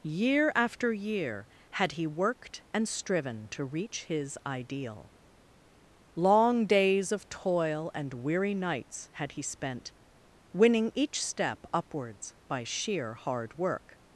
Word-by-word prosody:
Year 255 Hz, -, +3 dB
after 235 Hz, 0 st, +3 dB
year 195 Hz, -, -4 dB, 0.2 s
had 185 Hz, -5 st, +1 dB
he 165 Hz, +1 st, -2 dB
worked 190 Hz, +10 st, -2 dB
and 215 Hz, +1 st, 0 dB
striven 130 Hz, -, -2 dB
to 120 Hz, +9 st, -6 dB
reach 160 Hz, -, -5 dB
his 150 Hz, -5 st, -4 dB
ideal. 125 Hz, -4 st, -8 dB, 1.0 s
Long 220 Hz, +6 st, +6 dB
days 195 Hz, -2 st, +5 dB
of 210 Hz, -3 st, -3 dB
toil 165 Hz, -3 st, -1 dB
and 140 Hz, -3 st, -6 dB
weary 170 Hz, +11 st, 0 dB
nights 175 Hz, -, -4 dB
had 145 Hz, -3 st, -6 dB
he 145 Hz, -, -8 dB
spent, 130 Hz, -1 st, -6 dB, 0.6 s
winning 225 Hz, +3 st, +6 dB
each 285 Hz, +4 st, +1 dB
step -, -, -1 dB
upwards 145 Hz, -10 st, -5 dB
by 135 Hz, -4 st, -3 dB
sheer 135 Hz, -, -2 dB
hard 120 Hz, -2 st, -5 dB
work. 185 Hz, +2 st, -4 dB
170 Hz, 125 wpm, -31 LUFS, 135-205 Hz, 1.0 s, Long